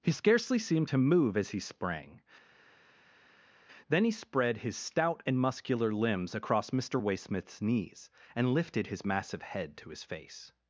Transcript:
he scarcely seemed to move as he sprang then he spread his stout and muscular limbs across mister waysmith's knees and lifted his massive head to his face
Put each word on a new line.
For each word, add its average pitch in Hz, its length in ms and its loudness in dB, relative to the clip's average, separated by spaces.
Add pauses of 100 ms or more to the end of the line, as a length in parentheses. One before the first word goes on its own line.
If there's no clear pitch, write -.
he 175 80 2
scarcely 233 460 2
seemed 160 320 2
to 135 100 0
move 131 400 4
as 101 140 0
he 101 80 -2
sprang 78 640 -6 (1700)
then 165 160 4
he 226 80 4
spread 120 480 0
his 120 160 -4
stout - 520 0
and 131 120 2
muscular 127 520 0
limbs 104 420 0
across 107 400 0
mister 127 240 -2
waysmith's 104 640 -4
knees 107 500 -2 (240)
and 123 200 0
lifted 143 320 -2
his - 180 -8
massive 98 380 -4
head 82 340 -8
to - 140 -18
his - 140 -14
face - 500 -14 (180)